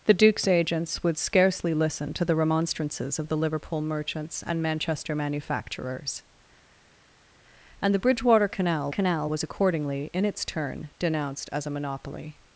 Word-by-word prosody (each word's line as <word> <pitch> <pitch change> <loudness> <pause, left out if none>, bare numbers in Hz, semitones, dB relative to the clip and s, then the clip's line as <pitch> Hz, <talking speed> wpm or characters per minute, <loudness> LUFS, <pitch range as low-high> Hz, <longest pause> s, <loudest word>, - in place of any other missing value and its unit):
The 210 - +10
Duke's 215 +1 +6
agents 170 -2 +2
would 165 -3 +1
scarcely 185 -4 +3
listen 155 -1 -1
to 175 - -1
the 165 -1 +2
remonstrances 160 -3 0
of 155 - -4
the 155 - -1
Liverpool 155 0 -2
merchants 155 +1 -4
and 170 -1 -1
Manchester 160 0 -2
manufacturers, 145 -3 -4 1.6
and 200 - +3
the 195 - +3
Bridgewater 230 -3 +5
Canal 165 -7 -1
Canal 160 -1 0
was 155 0 -1
accordingly, 150 -6 -1
in 185 +3 0
its 205 - -1
turn, 150 -1 -5
denounced 150 -5 -2
as 145 0 -3
a 150 - -5
monopoly. 145 +1 -7
155 Hz, 145 wpm, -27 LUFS, 150-175 Hz, 1.6 s, The